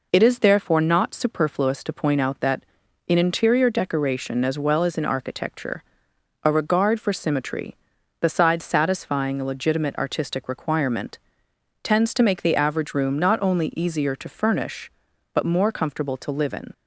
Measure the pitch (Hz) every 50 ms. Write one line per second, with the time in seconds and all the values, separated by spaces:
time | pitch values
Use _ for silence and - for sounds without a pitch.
0 | _ _ - 185 214 247 247 - - 202 202 202 - - 165 156 156 160 170 175
1 | 220 - - - - 233 - - 165 151 - - 139 131 139 - - - 147 -
2 | - 147 147 143 135 131 131 _ - 135 135 - _ _ _ _ _ _ _ _
3 | _ - 175 175 175 180 175 - - 220 240 254 262 247 214 - 185 - - 151
4 | 147 139 131 127 - - 117 123 127 131 135 147 143 147 151 160 175 175 - 160
5 | 151 - 127 131 - - - - - - _ - - - - - _ _ _ _
6 | _ _ _ _ _ _ _ _ _ 151 147 156 151 156 175 180 196 208 226 220
7 | - 208 196 - - 165 147 139 - - - - - - - _ _ _ _ _
8 | _ _ _ _ - 160 - - 175 165 170 165 - - - 151 156 175 190 -
9 | - _ 147 139 135 135 135 139 135 135 135 131 - 156 156 160 156 143 - -
10 | 139 - - - 143 - - 131 _ - 127 - - - 156 160 143 131 120 98
11 | 104 - - - _ _ _ _ _ _ _ _ _ _ _ _ _ - 214 214
12 | 226 220 - - 240 208 185 - - 175 - - 147 151 151 160 151 - - 143
13 | 135 135 139 147 170 185 220 - - 190 185 175 160 - - - 170 175 160 156
14 | 143 139 135 - - - - - - 226 208 147 - 135 - - - - _ _
15 | _ _ _ _ _ _ _ - - 170 170 175 196 220 - - 165 147 - -
16 | 147 139 131 - - - 139 147 151 139 - - - - - _ _